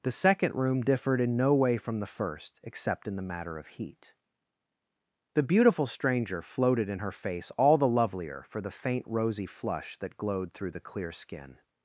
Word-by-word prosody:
The 130 Hz, -, 0 dB
second 190 Hz, +4 st, +4 dB
room 130 Hz, 0 st, +1 dB
differed 130 Hz, 0 st, +2 dB
in 120 Hz, -1 st, +1 dB
no 135 Hz, +3 st, +5 dB
way 130 Hz, -4 st, +4 dB
from 110 Hz, 0 st, -5 dB
the 100 Hz, -, -5 dB
first, -, -, -7 dB
except -, -, -4 dB
in 100 Hz, -2 st, -5 dB
the -, -, -6 dB
matter 85 Hz, -3 st, -7 dB
of 75 Hz, -, -16 dB
heat. -, -, -13 dB, 1.2 s
The 150 Hz, -, +5 dB
beautiful 200 Hz, -, +6 dB
stranger 115 Hz, -7 st, -1 dB
floated 120 Hz, +4 st, +1 dB
in 100 Hz, -2 st, -4 dB
her 100 Hz, -1 st, -5 dB
face 85 Hz, -1 st, -6 dB
all 140 Hz, +5 st, +7 dB
the 140 Hz, -3 st, +4 dB
lovelier 100 Hz, -9 st, 0 dB
for -, -, -8 dB
the -, -, -6 dB
faint 125 Hz, -1 st, -3 dB
rosy 110 Hz, -3 st, -1 dB
flush -, -, -6 dB
that -, -, -9 dB
glowed 95 Hz, -4 st, -4 dB
through 95 Hz, -2 st, -7 dB
the 90 Hz, -, -11 dB
clear 90 Hz, -3 st, -8 dB
skin. 70 Hz, -5 st, -11 dB
115 Hz, 190 wpm, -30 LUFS, 95-130 Hz, 1.2 s, all